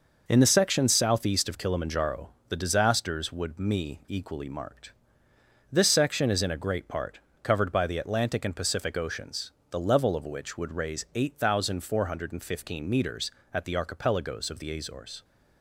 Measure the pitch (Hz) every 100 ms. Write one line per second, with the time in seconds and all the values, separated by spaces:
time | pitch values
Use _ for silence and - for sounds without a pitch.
0 | _ _ - 120 131 - - - 123 -
1 | 113 117 104 98 - 87 95 90 80 80
2 | 78 62 - _ _ 85 90 101 110 117
3 | 92 80 78 87 82 80 98 101 78 67
4 | - 98 87 78 71 73 64 - - _
5 | _ _ _ _ _ _ _ 151 196 -
6 | 147 - 135 95 95 80 95 92 - 80
7 | 58 - _ _ - 107 95 98 87 85
8 | - 107 117 113 101 87 90 95 82 87
9 | 80 - - - - _ _ 87 90 135
10 | 123 82 73 71 69 - 82 82 80 78
11 | - 113 139 - 113 104 101 92 - 110
12 | 92 82 85 87 - 85 - 82 78 127
13 | 85 57 - _ _ 90 - 87 82 -
14 | 135 98 71 57 - - 76 78 73 65
15 | - - _ _ _ _